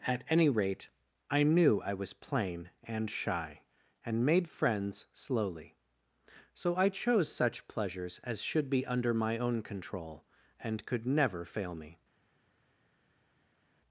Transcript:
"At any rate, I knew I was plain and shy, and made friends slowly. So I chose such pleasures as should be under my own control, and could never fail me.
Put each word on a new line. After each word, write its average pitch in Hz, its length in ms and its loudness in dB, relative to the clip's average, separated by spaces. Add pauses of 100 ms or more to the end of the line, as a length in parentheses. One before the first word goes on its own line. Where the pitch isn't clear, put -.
"At 127 220 -2
any 160 200 6
rate, 98 400 0 (400)
I 147 140 4
knew 151 360 6
I 98 140 -2
was 95 200 -4
plain 90 580 -4 (120)
and 110 240 -2
shy, 85 540 -4 (420)
and 117 220 0
made 165 240 2
friends 101 640 0
slowly. 95 640 -4 (800)
So 175 200 -2
I 190 140 4
chose 196 400 2
such - 380 -2
pleasures 90 560 -4
as 117 180 -4
should 147 280 0
be 127 160 2
under 123 280 0
my 113 240 0
own 120 240 0
control, 90 640 -8 (340)
and 110 280 -4
could 113 180 -4
never 123 400 0
fail 92 300 -6
me. 80 240 -14 (1900)